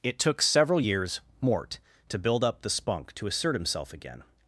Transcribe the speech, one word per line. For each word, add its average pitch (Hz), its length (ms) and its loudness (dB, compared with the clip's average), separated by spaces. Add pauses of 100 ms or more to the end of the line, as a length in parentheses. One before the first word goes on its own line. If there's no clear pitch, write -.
It 123 140 -2
took - 240 2
several 151 400 4
years 98 400 0 (220)
Mort 110 380 0 (280)
to - 100 -6
build 117 260 2
up 117 180 0
the 104 80 -6
spunk - 460 -4
to 104 120 -8
assert 151 280 -2
himself 82 380 -4
again. 64 300 -14 (240)